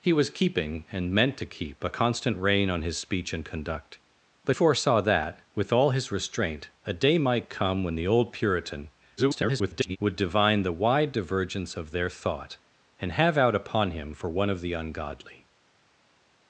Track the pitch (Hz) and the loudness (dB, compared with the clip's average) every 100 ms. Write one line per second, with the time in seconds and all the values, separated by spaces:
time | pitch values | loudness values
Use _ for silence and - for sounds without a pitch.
0 | 180 156 135 - 185 180 76 80 - 98 | 4 4 2 2 2 2 -2 -6 -6 -4
1 | 90 101 131 135 - - 73 - 87 - | 2 4 2 0 -10 -8 -10 -6 -6 0
2 | 120 - 127 92 98 101 98 87 82 82 | 0 0 -2 0 2 2 2 0 -2 -6
3 | - 95 87 85 78 82 78 78 - - | -4 -4 -4 -8 -6 -8 -6 -8 -10 -20
4 | _ _ _ _ - 131 165 135 147 113 | _ _ _ _ -2 4 4 4 4 4
5 | 98 87 76 - _ - 98 120 143 127 | 4 2 0 -8 _ -4 2 4 4 2
6 | 123 98 - - 90 76 - _ - 90 | -2 -6 -4 -2 -2 -4 -12 _ -8 0
7 | 135 170 135 120 - - 95 95 90 82 | 2 4 2 0 -2 -2 0 0 -2 -2
8 | 87 117 117 - 110 90 - 73 71 _ | 2 2 2 0 0 0 -2 -10 -12 _
9 | _ - 135 - 104 131 95 - - 92 | _ -2 0 2 -2 0 -2 -2 -4 -2
10 | 104 87 92 104 104 107 92 85 110 139 | -2 0 0 2 4 2 0 0 2 2
11 | 151 120 87 95 92 101 87 - 78 87 | 0 -4 -2 -2 -2 -4 -6 -8 -6 -4
12 | 90 - 95 76 69 - _ _ _ _ | -4 -2 -4 -4 -8 -18 _ _ _ _
13 | 90 82 165 151 123 101 - 110 101 82 | -4 2 2 4 4 2 0 0 0 -2
14 | 73 - 90 85 101 95 87 82 80 78 | -8 -8 -4 0 0 0 -4 -4 -6 -6
15 | 73 71 - - _ _ _ _ _ _ | -8 -10 -16 -20 _ _ _ _ _ _
16 | _ _ _ _ | _ _ _ _